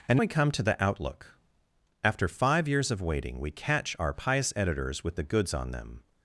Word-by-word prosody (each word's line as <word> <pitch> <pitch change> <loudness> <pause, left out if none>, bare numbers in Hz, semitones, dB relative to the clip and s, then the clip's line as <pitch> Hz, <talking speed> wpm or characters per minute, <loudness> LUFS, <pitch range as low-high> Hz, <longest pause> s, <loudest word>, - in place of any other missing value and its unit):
And 120 - +6
we 225 - +4
come 145 -4 +3
to - - -1
the 110 -2 +1
"Outlook"; 100 0 -2 0.7
after - - +3
five 145 +5 +3
years 140 -2 +2
of 100 -5 -3
waiting, 70 -6 -4
we 75 +2 -5
catch 75 - -1
our - - -1
pious 135 +2 +1
editors 80 -7 -2
with 85 +1 -5
the 90 - -3
goods 100 +3 0
on 65 -3 -4
them! - - -12
95 Hz, 200 wpm, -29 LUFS, -, 0.7 s, And